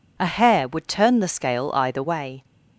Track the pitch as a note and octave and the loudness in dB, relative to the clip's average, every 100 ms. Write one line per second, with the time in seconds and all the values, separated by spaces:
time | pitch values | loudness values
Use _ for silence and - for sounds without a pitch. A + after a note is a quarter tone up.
0 | _ _ F3+ F#3 A#3+ G3 C3 D#3+ - - | _ _ -4 2 4 4 0 -6 -6 2
1 | A3 B3 F3+ - C3+ B2 C#3 C#3 C3 B2+ | 4 4 0 -2 -4 -2 -2 0 -2 -2
2 | C#3 E3 C3+ C3 _ _ _ | -4 -6 -8 -14 _ _ _